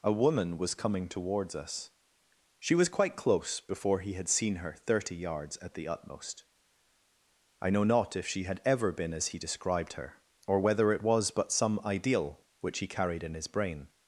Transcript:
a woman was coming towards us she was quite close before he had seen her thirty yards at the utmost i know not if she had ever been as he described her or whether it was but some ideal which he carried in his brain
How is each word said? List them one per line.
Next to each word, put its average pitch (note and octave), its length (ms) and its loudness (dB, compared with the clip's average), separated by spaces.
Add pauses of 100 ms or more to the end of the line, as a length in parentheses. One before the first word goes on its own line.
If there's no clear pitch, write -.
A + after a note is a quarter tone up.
a G#2+ 80 4
woman G#2+ 460 4
was F2 160 -2
coming G2 340 -2
towards F#2 480 -4
us - 360 -10 (680)
she - 140 0
was E3+ 160 4
quite - 260 0
close - 440 2
before G2 400 0
he G2 140 -6
had F2+ 140 -6
seen G#2+ 280 2
her E2+ 180 -8
thirty G#2 420 0
yards D#2+ 420 -6
at - 180 -14
the D#2 120 -6
utmost - 580 -8 (1160)
i F#2+ 80 0
know G#2 140 4
not A2 320 2
if F#2 120 -4
she F#2+ 160 -4
had F#2 220 -4
ever A#2+ 260 2
been E2 220 -4
as D#2+ 140 -4
he - 100 -6
described E2+ 560 -4
her - 300 -12 (240)
or G2 120 4
whether G#2+ 320 6
it G2+ 120 0
was A2 300 4
but - 200 0
some G#2+ 340 2
ideal G2 540 0 (220)
which - 180 -4
he G2 80 -4
carried F2 380 -2
in D#2+ 100 -6
his D#2 140 -8
brain E2+ 400 -4 (180)